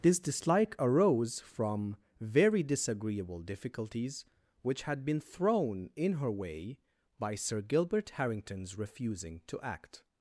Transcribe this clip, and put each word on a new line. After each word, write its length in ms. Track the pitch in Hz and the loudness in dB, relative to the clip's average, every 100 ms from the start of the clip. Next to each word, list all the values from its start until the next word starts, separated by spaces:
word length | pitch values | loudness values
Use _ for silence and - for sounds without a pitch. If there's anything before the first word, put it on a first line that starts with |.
This 180 | 170 175 | 6 4
dislike 560 | 147 - 160 185 220 - | 0 -2 2 4 2 2
arose 600 | 131 135 202 120 117 - | 4 6 6 4 2 -4
from 580 | - - 110 104 104 101 _ _ | -10 -2 0 0 -2 -6 _ _
very 440 | 110 127 208 214 | 2 6 6 4
disagreeable 800 | 143 139 - 104 107 104 90 87 | 2 0 0 -2 -2 -4 -4 -8
difficulties 800 | 85 98 120 - 110 117 127 143 - _ _ _ | -8 -8 -8 -8 -6 -4 -6 -8 -16 _ _ _
which 220 | 123 131 | -4 -4
had 200 | - 143 | -4 -4
been 160 | 135 151 | -2 -2
thrown 720 | - - 190 226 131 95 92 - | -4 0 2 2 0 -2 -8 -2
in 160 | 180 | -2
her 180 | 165 135 | 0 0
way 480 | 101 90 78 95 139 _ _ _ _ | -2 -4 -6 -10 -12 _ _ _ _
by 160 | 107 | -4
Sir 260 | 107 - 107 | -2 -2 -4
Gilbert 500 | 101 147 175 214 - | 2 2 2 0 -2
Harrington's 680 | - 127 107 - 98 92 98 | -4 -2 -2 -6 -8 -8 -6
refusing 640 | 104 - 117 98 85 82 - | -8 -4 -4 -4 -8 -12 -10
to 120 | - | -8
act. 420 | 131 90 - - _ _ | -8 -10 -12 -20 _ _